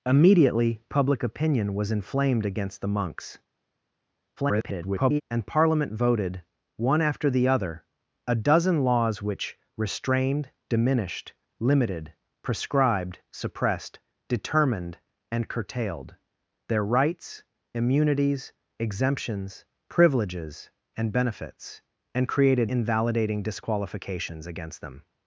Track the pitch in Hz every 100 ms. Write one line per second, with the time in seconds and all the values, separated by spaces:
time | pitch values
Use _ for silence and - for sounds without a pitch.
0 | 127 139 175 185 135 98 117 113 _ 147
1 | 135 139 117 - 156 131 101 101 107 107
2 | - 135 139 120 101 101 98 - 101 101
3 | 90 - - - _ _ _ _ _ _
4 | _ _ _ - 139 104 - 95 92 98
5 | 131 147 _ 117 - 151 160 156 143 107
6 | 120 113 92 90 _ _ _ - 120 151
7 | 156 - 143 127 127 131 92 78 _ _
8 | _ _ - 117 123 165 175 165 127 123
9 | 113 107 104 101 - - _ - 107 -
10 | - 131 131 143 143 _ _ 113 120 131
11 | 95 - - _ _ _ 120 143 113 87
12 | 80 _ _ _ - 113 - 139 131 101
13 | 90 - _ - 110 - 117 90 - -
14 | _ _ _ 120 - 156 143 98 87 85
15 | _ _ _ 117 113 117 104 127 110 78
16 | 69 - _ _ _ _ - 110 104 120
17 | 147 175 - - _ _ _ 117 120 139
18 | 151 143 143 139 - _ _ _ 113 101
19 | 131 135 - 101 95 - _ _ _ -
20 | 170 131 101 87 80 73 - _ _ -
21 | 117 110 123 - 78 _ - - _ _
22 | _ 123 127 - 139 127 110 127 110 110
23 | 117 113 107 104 101 - - 104 101 101
24 | - 92 - 80 82 85 82 - 76 67
25 | _ _